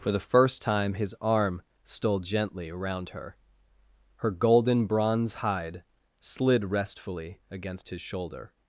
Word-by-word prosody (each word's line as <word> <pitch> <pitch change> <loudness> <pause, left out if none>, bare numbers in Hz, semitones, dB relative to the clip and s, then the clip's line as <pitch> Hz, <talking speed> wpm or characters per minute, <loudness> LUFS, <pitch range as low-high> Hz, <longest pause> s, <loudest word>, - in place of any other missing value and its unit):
For - - 0
the 100 - 0
first 130 +6 +4
time 100 -3 0
his 105 -2 -4
arm 105 -5 +1 0.2
stole 100 -4 0
gently 95 -3 -3
around 90 0 -5
her. - - -12 0.8
Her 115 - -1
golden 115 +3 +5
bronze 110 +1 +1
hide 90 -4 -4 0.4
slid 125 -7 +1
restfully 95 -4 -4
against 95 0 -9
his 90 - -8
shoulder. 90 -2 -9
100 Hz, 130 wpm, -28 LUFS, 90-110 Hz, 0.8 s, golden